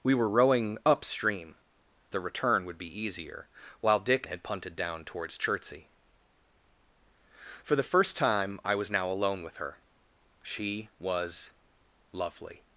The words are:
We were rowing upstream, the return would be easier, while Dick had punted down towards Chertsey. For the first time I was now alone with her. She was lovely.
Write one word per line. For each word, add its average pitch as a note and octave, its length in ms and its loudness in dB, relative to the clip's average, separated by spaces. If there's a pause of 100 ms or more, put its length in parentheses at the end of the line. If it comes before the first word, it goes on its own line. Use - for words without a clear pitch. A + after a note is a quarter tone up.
We C3 100 4
were A#2+ 160 4
rowing A#2 560 4
upstream, G2+ 680 2 (580)
the F#2+ 80 0
return F#2+ 440 0
would F2 140 -8
be E2+ 200 -12
easier, F2 500 -8 (320)
while G#2+ 180 6
Dick A#2 280 2
had F2+ 180 -8
punted F#2 320 -6
down E2+ 280 -4
towards E2 340 -8
Chertsey. - 520 -4 (1700)
For D3 120 2
the C3+ 80 2
first F3+ 320 4
time G2+ 480 2
I G#2 120 2
was G2+ 140 -2
now F#2 220 0
alone G2 320 0
with D#2+ 140 -12
her. - 220 -8 (600)
She G#2 480 -6 (100)
was F2 520 -4 (640)
lovely. E2+ 500 -6 (120)